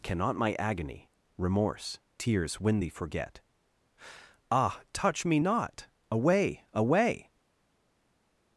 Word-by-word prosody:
Cannot 95 -2 -1
my 110 -3 +1
agony, 105 -4 -4 0.3
remorse, 95 +4 -1 0.2
tears 95 -10 -1
win 110 +2 +2
thee 90 -5 -2
forget? - - -7 1.1
Ah, - - +2
touch - - +1
me 160 -3 +4
not! 165 +7 0 0.2
Away! 175 - +3
away! 160 - +3
110 Hz, 100 wpm, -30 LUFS, 95-155 Hz, 1.1 s, me